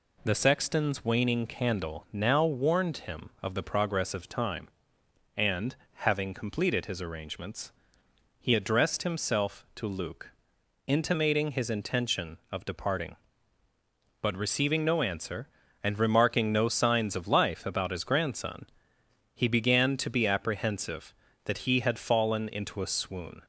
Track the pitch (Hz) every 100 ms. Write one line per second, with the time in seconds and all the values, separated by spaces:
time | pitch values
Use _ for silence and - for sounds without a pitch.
0 | _ _ 110 104 135 143 - 160 151 139
1 | 117 117 123 120 117 - 123 107 82 78
2 | - 101 107 143 160 131 143 175 185 -
3 | - 80 - _ 101 92 - 104 104 98
4 | 92 92 - - 104 80 - _ _ _
5 | _ _ _ - 104 90 117 - _ -
6 | 113 98 98 92 104 151 185 101 - 90
7 | 87 80 78 - 90 - - _ _ _
8 | _ _ _ _ - 113 101 113 156 -
9 | 180 165 - 110 101 - - - 107 95
10 | 80 - - _ _ _ _ _ - 147
11 | 156 170 156 147 151 131 117 107 - 123
12 | 120 - 82 80 _ 92 - 90 101 95
13 | 80 - _ _ _ _ _ _ _ _
14 | _ _ 107 92 104 - 143 160 156 170
15 | 113 85 - 90 135 _ _ _ 104 104
16 | 110 113 120 123 110 107 113 - 120 117
17 | 107 95 87 151 127 90 98 95 92 90
18 | - 143 160 110 - - - _ _ _
19 | _ _ _ - 120 117 113 123 131 135
20 | 131 117 107 101 - 104 110 101 - 78
21 | - _ _ _ - 101 - 127 120 113
22 | - 113 110 110 110 101 101 - 95 -
23 | - 92 80 -